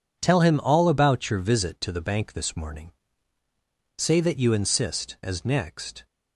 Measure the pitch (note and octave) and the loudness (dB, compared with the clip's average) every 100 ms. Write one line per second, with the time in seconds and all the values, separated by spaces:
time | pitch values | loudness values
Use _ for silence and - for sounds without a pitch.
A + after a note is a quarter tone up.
0 | _ _ - F3+ E3 D3 B2+ D#3 F3 C#3+ | _ _ 2 4 4 4 2 2 4 4
1 | C#3+ B2+ - G2 F#2 A#2+ F2 - - F2 | 4 2 -2 -4 0 0 0 -6 -6 -4
2 | E2 G#2 G#2 - - - D#2 D2+ E2 _ | -2 -4 -4 -6 -8 -8 -10 -12 -16 _
3 | _ _ _ _ _ _ _ _ _ - | _ _ _ _ _ _ _ _ _ -8
4 | - E3 E3+ C3 A#2+ A2 G2 - G2 - | 0 2 2 0 2 2 0 -2 -2 -6
5 | - - F#2+ F2 A#2 C#3 D#2+ - - - | -10 -12 -8 -6 -2 -4 -4 -12 -14 -16
6 | _ _ _ | _ _ _